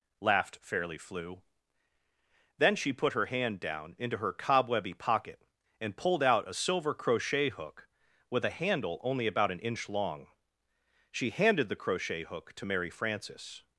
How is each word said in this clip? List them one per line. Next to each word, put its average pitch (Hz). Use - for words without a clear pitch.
laughed 98
Fairly 87
Flew. 90
Then 190
she 143
put 143
her 107
hand 120
down 80
into 120
her 104
cobwebby 117
pocket -
and 110
pulled 180
out 123
a 95
silver 165
crochet 135
hook -
with 120
a 107
handle 131
only 127
about 101
an 90
inch 117
long. 92
She 120
handed 175
the 98
crochet 87
hook 82
to -
Mary 92
Frances. -